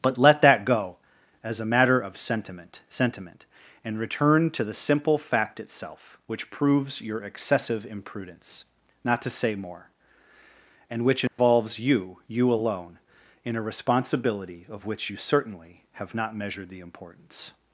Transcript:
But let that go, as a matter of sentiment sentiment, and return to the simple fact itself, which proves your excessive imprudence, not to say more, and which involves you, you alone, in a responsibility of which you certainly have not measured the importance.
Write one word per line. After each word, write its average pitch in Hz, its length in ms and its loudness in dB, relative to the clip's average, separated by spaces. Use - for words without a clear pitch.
But 131 160 0
let 147 240 8
that 120 240 8
go, 107 320 -2
as 110 160 -4
a 113 60 -4
matter 127 340 4
of 98 180 -6
sentiment 92 720 -8
sentiment, 107 560 -4
and 110 160 -6
return 151 520 2
to 131 120 -4
the 107 100 -4
simple 147 440 0
fact 117 420 -4
itself, - 580 -16
which 113 220 -8
proves 143 520 0
your 110 200 -8
excessive 110 680 -2
imprudence, 95 760 -12
not 120 180 2
to - 80 -6
say 113 260 -2
more, 90 340 -12
and 117 160 -2
which 131 180 4
involves 120 540 4
you, 110 400 0
you 123 240 2
alone, 98 480 -2
in 117 120 -4
a 113 60 -2
responsibility 107 1120 -2
of 104 140 -14
which 104 260 -6
you 98 60 -8
certainly 92 680 -2
have 98 200 -10
not 110 220 -4
measured 98 340 -8
the 92 100 -14
importance. 87 720 -16